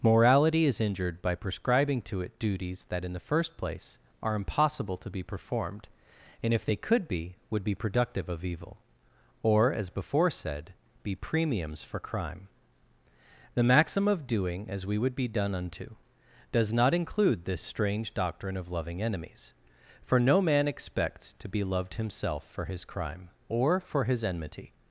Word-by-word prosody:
Morality 135 +8 +7
is 130 -7 +2
injured 90 -5 -1
by 90 0 +1
prescribing 125 +9 +1
to 95 -2 -5
it 100 +6 -9
duties 95 -4 -3
that, 90 0 -3
in 90 - -5
the 90 - -5
first 165 - 0
place, - - -7 0.2
are 110 - +1
impossible 105 -1 +1
to 105 - -10
be 95 -1 -5
performed, - - -5 0.5
and 115 0 +2
if 115 - -2
they 110 - +2
could 215 - +2
be 90 0 -4 0.2
would 105 -2 -1
be 100 -1 0
productive 110 -2 -1
of 85 -1 -5
evil; 90 -2 -7 0.7
or, 110 +3 +6
as 100 -8 -3
before 165 - +2
said, 75 - -5 0.3
be 100 - -2
premiums 95 - -2
for - - -7
crime. 90 +5 -6 1.1
The 120 - +2
maxim 150 +11 +6
of 195 -8 +2
doing 95 -5 -1
as 95 -1 -5
we 105 +1 0
would 125 +3 0
be 130 -2 0
done 100 -3 -1
unto 90 -2 -6 0.6
does 115 -2 +2
not 120 +6 +5
include 175 - +2
this 90 -4 -2
strange 105 +1 -2
doctrine 95 +1 -2
of 90 -1 -8
loving 85 +3 -4
enemies; 80 - -5 0.5
for 125 - +3
no 135 +10 +6
man 145 -5 +4
expects 145 - -3
to - - -11
be 100 +1 -1
loved 95 -1 -2
himself 110 -3 -2
for - - -6
his 90 -1 -5
crime 90 +2 -7 0.2
or 135 +11 +3
for 145 -8 -1
his 125 -1 +1
enmity. 85 - -5
105 Hz, 170 wpm, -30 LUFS, 90-130 Hz, 1.1 s, Morality